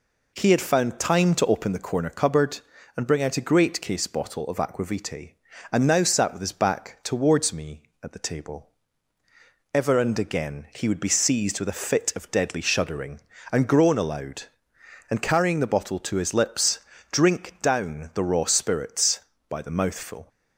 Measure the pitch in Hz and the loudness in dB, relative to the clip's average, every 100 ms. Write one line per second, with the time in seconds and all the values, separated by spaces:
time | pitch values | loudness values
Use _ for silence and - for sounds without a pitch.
0 | _ _ _ - 202 180 - 135 120 - | _ _ _ 0 4 4 4 2 2 -4
1 | - 170 180 170 - 107 104 92 - 90 | 0 4 4 4 2 2 0 -4 -4 -4
2 | 82 - 143 147 139 - _ - - - | -4 0 2 4 2 -2 _ -20 -14 -8
3 | 123 147 135 135 120 165 170 - - 92 | 0 2 2 -2 2 4 4 0 -6 -4
4 | - 76 - - 78 92 85 - 92 101 | -4 -6 -6 -6 -6 -4 -4 -4 -6 -6
5 | - 73 76 _ _ - - 120 135 165 | -6 -12 -14 _ _ -20 -2 2 4 4
6 | 180 - 117 90 92 - 98 - - - | 2 2 0 -2 -8 0 0 0 -8 -14
7 | - 123 143 151 - 80 76 76 _ _ | -6 0 4 4 2 -4 -12 -14 _ _
8 | 82 - - 80 73 73 _ _ _ _ | -16 -10 -10 -10 -10 -14 _ _ _ _
9 | _ _ _ _ _ _ _ 143 139 127 | _ _ _ _ _ _ _ 0 4 2
10 | 120 110 98 90 76 71 78 - 113 95 | 2 0 -2 -2 -4 -8 -14 -4 -2 0
11 | 98 - - 123 101 - 98 - - 135 | 0 0 2 0 -2 -2 -6 -6 0 0
12 | - - - 104 90 85 - - 82 73 | 0 -8 -2 -2 0 -4 -2 0 -2 -4
13 | 67 73 _ - - 123 123 139 170 135 | -10 -14 _ -20 -2 0 4 6 6 4
14 | 80 73 69 69 - _ _ _ - - | -2 -4 -8 -14 -18 _ _ _ -20 -20
15 | _ 113 - 165 180 165 120 101 - 92 | _ -4 0 2 2 0 0 0 0 -8
16 | - 98 87 113 113 - - - _ - | -4 -2 0 0 0 0 -2 -2 _ -20
17 | _ 135 170 175 - _ 143 127 90 76 | _ 2 4 2 -8 _ 0 0 -2 -8
18 | 80 - 90 87 80 - - 85 69 - | -8 -4 0 0 2 0 0 -2 -4 -2
19 | - - _ _ _ 76 78 85 95 - | -2 -2 _ _ _ -10 -4 -2 -2 -4
20 | - 64 78 _ _ | -14 -16 -18 _ _